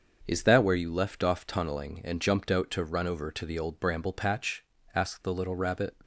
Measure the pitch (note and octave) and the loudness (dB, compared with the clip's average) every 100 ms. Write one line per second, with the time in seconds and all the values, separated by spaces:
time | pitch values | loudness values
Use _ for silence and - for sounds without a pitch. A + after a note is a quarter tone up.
0 | _ _ - F2 - B2 G2 F2+ E2+ E2 | _ _ -4 2 6 6 6 2 0 -2
1 | G2 - F2+ F2+ - G2 E2 C#2+ C#2+ E2 | -2 0 0 0 -2 -2 -2 -4 -6 -10
2 | E2+ E2+ G2+ G2 - F#2 F#2 - D#2+ F2 | -6 -2 2 2 2 0 0 -4 -2 -2
3 | F2 E2+ D2 - E2 D#2+ D#2+ D#2 F2+ D#2+ | -2 -2 -6 -6 -6 -4 -4 -2 -2 0
4 | F#2+ - G2 G#2 - - _ _ - G2 | -4 -2 -2 -2 -4 -8 _ _ -4 -2
5 | F#2 - - F2+ F#2 F#2 F#2 F2+ G2 - | -2 -4 -4 -2 -2 -2 -2 -2 -6 -6